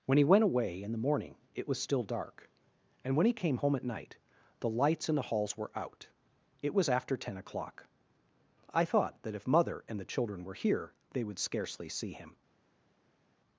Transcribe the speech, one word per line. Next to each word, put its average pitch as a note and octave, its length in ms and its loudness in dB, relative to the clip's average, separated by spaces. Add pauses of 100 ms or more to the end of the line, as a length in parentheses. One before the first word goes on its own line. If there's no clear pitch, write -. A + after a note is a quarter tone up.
When C3+ 120 4
he D3 60 8
went F#3+ 200 8
away A#2 380 2
in G2+ 100 -4
the A2+ 60 -2
morning A2+ 380 -2 (200)
it A#2+ 120 -4
was C#3 140 -2
still C3 220 -2
dark, G#2+ 460 -6 (540)
and C3+ 120 0
when D#3+ 100 4
he A#3 80 4
came D#3 240 0
home C#3+ 200 2
at B2+ 100 -4
night G#2 320 -6 (440)
the A#2+ 80 0
lights C#3 400 2
in D#3 60 0
the C3+ 80 0
halls G#2+ 340 -2
were G#2+ 180 -8
out. - 340 -8 (540)
It C#3+ 120 -2
was F3+ 140 2
after B2+ 280 0
ten G2+ 200 -6
o'clock. - 500 -8 (840)
I E3 140 2
thought - 380 0
that G#2 120 -6
if G2+ 140 -6
mother B2+ 420 4
and G#2+ 120 -4
the F#2+ 40 -8
children G2+ 400 -2
were F#2 100 -8
here G2 400 0 (160)
they B2 140 -2
would G#2 140 -6
scarcely - 500 -4
see G2 240 -6
him. D#2+ 240 -14 (1200)